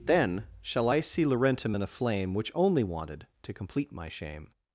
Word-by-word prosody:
Then, 95 +3 +3
shall 120 +6 0
I 145 +5 +4
see 160 +1 +1
Laurentum 130 -4 +2
in 100 - -2
a 95 - -2
flame, 100 -7 -2
Which 110 +2 -2
only 175 -6 +4
wanted, 80 -5 -7 0.2
to - - -10
complete 140 +9 -5
my 80 -1 -11
shame? 75 -2 -11
105 Hz, 190 wpm, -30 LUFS, 90-135 Hz, 0.2 s, I